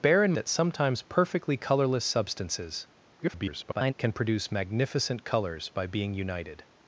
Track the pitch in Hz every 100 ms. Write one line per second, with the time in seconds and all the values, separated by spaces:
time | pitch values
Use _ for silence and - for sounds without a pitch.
0 | 143 185 208 160 - - 170 - 139 123
1 | - - 180 175 - 139 - 139 135 131
2 | - 117 104 - 90 - 85 - - _
3 | _ _ 165 - 196 - - - 131 -
4 | 113 - 113 110 - 104 95 107 131 -
5 | - 120 - 113 95 80 - - 92 104
6 | 101 98 95 90 82 73 - _